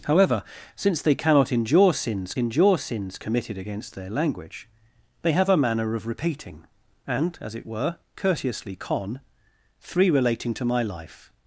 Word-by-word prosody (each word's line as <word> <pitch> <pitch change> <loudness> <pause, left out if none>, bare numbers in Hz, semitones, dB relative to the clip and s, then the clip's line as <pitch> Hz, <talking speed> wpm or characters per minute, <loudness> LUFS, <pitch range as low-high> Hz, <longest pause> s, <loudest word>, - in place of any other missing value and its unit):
However, 180 +6 +4 0.3
since 195 -6 0
they 150 -3 +4
cannot 145 -2 +4
endure 155 - +5
sins 95 -9 -3
endure 160 - +4
sins 100 -8 -6
committed 110 -1 -3
against 105 +3 -8
their 95 0 -9
language, 125 - -4 0.5
they 165 - +2
have 190 +4 +2
a 190 - +6
manner 115 -5 +1
of 115 -1 -5
repeating, 115 - -5 0.4
and, 170 +4 -1
as 110 - -9
it 115 - -9
were, 120 +10 -3 0.2
courteously 130 - -2
con 105 +7 -5 0.6
three 185 +1 +2
RELATING 120 -5 +1
TO 125 - -5
MY 120 0 +1
LIFE. 85 -7 -10
120 Hz, 150 wpm, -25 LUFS, 110-160 Hz, 0.6 s, a